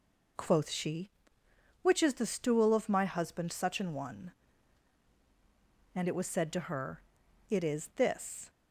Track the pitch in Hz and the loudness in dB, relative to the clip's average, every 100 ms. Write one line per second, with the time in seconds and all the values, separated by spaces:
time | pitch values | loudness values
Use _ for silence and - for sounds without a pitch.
0 | _ _ _ - - 165 143 - 156 160 | _ _ _ -12 2 2 4 -6 -4 -6
1 | 190 _ _ _ _ _ _ _ 359 359 | -8 _ _ _ _ _ _ _ 2 4
2 | 320 - 220 - 254 233 214 220 - 190 | 2 2 -4 -2 2 4 6 4 4 2
3 | 196 180 170 - 170 - 185 - 185 143 | 2 -2 -4 -4 -6 -2 -4 -2 -4 -6
4 | 135 202 180 _ _ _ _ _ _ _ | -8 -10 -14 _ _ _ _ _ _ _
5 | _ _ _ _ _ _ _ _ _ 185 | _ _ _ _ _ _ _ _ _ -4
6 | 175 170 185 - 160 180 - 135 139 165 | -2 -2 -2 -2 -2 -2 -4 -6 -6 -10
7 | _ _ _ _ _ 196 165 151 - - | _ _ _ _ _ 0 0 -2 -6 0
8 | 247 - - - - _ _ | 0 0 -8 -14 -16 _ _